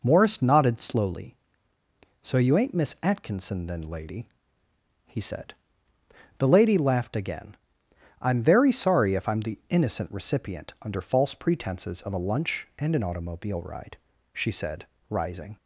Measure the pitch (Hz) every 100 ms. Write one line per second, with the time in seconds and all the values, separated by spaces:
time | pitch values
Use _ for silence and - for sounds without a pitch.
0 | 123 165 208 - 123 147 131 117 - 120
1 | 98 87 92 _ _ _ _ _ _ _
2 | _ _ - 131 127 160 254 170 147 -
3 | 180 202 - 98 - 92 85 85 78 82
4 | 80 92 113 _ _ _ _ _ _ _
5 | _ - - - - - _ _ _ _
6 | _ - - _ 131 180 220 196 139 123
7 | - 110 98 82 98 - _ _ _ _
8 | _ _ 127 123 117 208 277 - 190 170
9 | 101 95 - 110 110 107 _ 175 135 -
10 | 92 101 - 139 - 85 - - 110 98
11 | - 127 143 - - 175 - 92 - 90
12 | - 95 90 120 165 - - - 151 160
13 | 92 85 85 85 107 90 - - - -
14 | _ _ _ - 117 - 78 78 - _
15 | _ 104 82 90 80 107